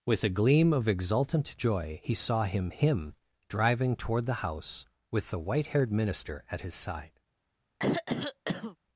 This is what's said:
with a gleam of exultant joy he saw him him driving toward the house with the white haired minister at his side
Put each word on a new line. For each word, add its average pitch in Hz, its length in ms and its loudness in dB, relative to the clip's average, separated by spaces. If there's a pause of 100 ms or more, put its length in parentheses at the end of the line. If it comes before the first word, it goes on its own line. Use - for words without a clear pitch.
with 117 200 0
a 107 60 0
gleam 139 440 4
of 123 140 2
exultant 110 680 0
joy 85 460 -2
he 117 120 -2
saw 113 300 2
him 92 260 -2
him 95 420 0 (360)
driving 120 460 2
toward 117 300 -2
the 120 160 -4
house 78 420 -8 (280)
with 110 180 -2
the 95 80 -4
white 104 300 -2
haired 131 240 2
minister 101 580 0
at 87 120 -6
his 87 120 -6
side - 460 -6 (1800)